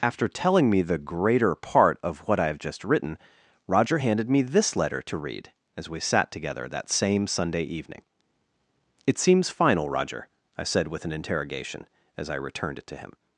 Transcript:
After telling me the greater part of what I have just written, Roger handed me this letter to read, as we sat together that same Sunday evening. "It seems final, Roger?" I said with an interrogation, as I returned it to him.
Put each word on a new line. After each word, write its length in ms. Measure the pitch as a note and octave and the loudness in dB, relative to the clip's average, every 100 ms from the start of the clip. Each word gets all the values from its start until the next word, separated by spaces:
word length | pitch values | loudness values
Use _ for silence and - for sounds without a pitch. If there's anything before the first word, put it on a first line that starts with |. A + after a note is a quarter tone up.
After 260 | A#2+ - A2 | 0 0 -4
telling 420 | - F#3 F#3+ B2+ | 0 2 4 4
me 120 | F#2+ | 4
the 160 | E2+ E2 | 2 -2
greater 560 | C#2+ E2+ G2+ B2 G#2+ | -4 -2 2 4 2
part 460 | D#2 - C#3 F#2+ C#2+ | 0 0 4 4 4
of 260 | F2 D2+ - | -6 -6 0
what 120 | G2 | 0
I 80 | D#2+ | 0
have 100 | D2+ | -2
just 260 | - - | -8 -8
written, 360 | G2+ D3 D2+ D#2+ _ _ _ _ - | -2 -2 -2 -10 _ _ _ _ 0
Roger 320 | F#2 A2+ D#3+ | 2 4 2
handed 320 | B2+ G#2+ A2+ | 2 0 2
me 120 | C#3 | 2
this 340 | B2+ F3 G#3+ | 4 0 0
letter 260 | F#2+ D2+ C2 | 0 -2 -4
to 160 | - E2 | -6 -6
read, 340 | D2 G1+ - _ _ | -6 -10 -14 _ _
as 140 | - E2 | -14 -10
we 100 | D#2+ | -8
sat 320 | - A2 - | 0 2 0
together 380 | - D2+ C2 B1+ | -4 -8 -8 -8
that 200 | D2 - | -8 -4
same 380 | - G2+ G2+ G2+ | -2 2 2 0
Sunday 360 | - E2+ E2+ | -2 -2 -2
evening. 400 | D2 D#2+ - - _ _ _ _ _ _ _ _ _ _ | -4 -6 -10 -18 _ _ _ _ _ _ _ _ _ _
"It 120 | - - | -2 2
seems 320 | - F#3 F3+ | 6 6 4
final, 400 | - D#3+ F#2 D2 | 2 4 4 2
Roger?" 400 | C2+ C2+ A#1+ - _ _ - | -2 -4 -8 -14 _ _ -10
I 60 | |
said 240 | E2+ G2 D2+ | 0 0 0
with 160 | D#2+ | -4
an 80 | E2+ | -6
interrogation, 760 | D#2 D#2+ E2 C#2+ C2+ B1 - - _ _ | -6 -4 -4 -4 -8 -8 -12 -16 _ _
as 140 | - D2+ | -10 -6
I 60 | |
returned 440 | C#2+ C#2 - D#2+ C2+ | -6 -6 -6 -6 -6
it 80 | - | -12
to 100 | C#2 | -16
him. 160 | G1+ _ _ | -16 _ _